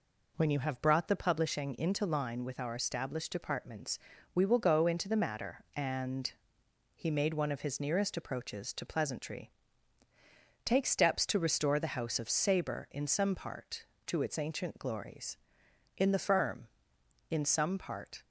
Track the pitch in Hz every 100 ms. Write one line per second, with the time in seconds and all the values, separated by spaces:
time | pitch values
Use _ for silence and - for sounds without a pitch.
0 | _ _ _ - 160 143 147 131 156 156
1 | - 202 - 160 160 - 139 - 165 196
2 | 190 151 123 120 123 127 123 120 - 123
3 | 135 151 - 175 - 139 - 107 - -
4 | - - - - 190 233 190 156 170 170
5 | 196 220 151 107 92 - - 151 139 131
6 | 131 131 131 - _ _ _ _ _ _
7 | 165 147 151 151 147 139 147 - 143 180
8 | 202 - - 127 - 104 113 - - 160
9 | 151 131 - 107 - _ _ _ _ _
10 | _ _ - - _ _ - 254 - -
11 | 170 - - 196 165 - 147 147 151 -
12 | 117 - 113 - - 190 156 120 127 143
13 | 147 - 196 190 113 - _ - - _
14 | - 165 123 - 151 - 170 - 135 107
15 | 98 - - - _ _ _ _ _ -
16 | 196 196 - 190 127 - - _ _ _
17 | _ _ _ 160 147 - 156 190 - 101
18 | - - _